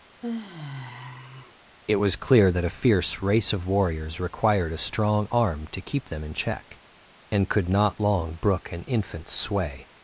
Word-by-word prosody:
It -, -, +2 dB
was 100 Hz, -2 st, +2 dB
clear 105 Hz, -7 st, +5 dB
that 90 Hz, 0 st, -1 dB
a 85 Hz, -, 0 dB
fierce 105 Hz, +1 st, +2 dB
race 105 Hz, +2 st, +3 dB
of 90 Hz, -3 st, -4 dB
warriors 80 Hz, -5 st, -1 dB
required 90 Hz, -1 st, 0 dB
a -, -, -6 dB
strong 105 Hz, +5 st, 0 dB
arm 90 Hz, -11 st, 0 dB
to 95 Hz, -, -6 dB
keep 140 Hz, +6 st, -5 dB
them 75 Hz, -1 st, -7 dB
in 75 Hz, 0 st, -8 dB
check, -, -, -5 dB, 0.5 s
and 100 Hz, -3 st, +1 dB
could 95 Hz, -4 st, 0 dB
not 105 Hz, +2 st, +2 dB
long 90 Hz, -6 st, 0 dB
brook 95 Hz, +1 st, -1 dB
an 85 Hz, -, -7 dB
infant's 105 Hz, -10 st, -3 dB
sway. 85 Hz, -11 st, +1 dB
95 Hz, 155 wpm, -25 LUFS, 85-105 Hz, 0.5 s, clear